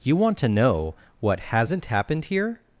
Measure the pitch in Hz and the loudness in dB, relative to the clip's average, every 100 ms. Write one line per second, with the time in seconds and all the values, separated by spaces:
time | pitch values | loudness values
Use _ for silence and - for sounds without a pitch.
0 | 127 165 226 214 120 104 123 82 80 - | 2 2 2 2 2 4 2 2 -2 -8
1 | _ _ 107 90 - 113 117 180 - 104 | _ _ -2 -2 0 -2 0 -4 -2 -2
2 | - 156 - 190 214 233 _ _ | 0 -4 -2 -4 -2 -6 _ _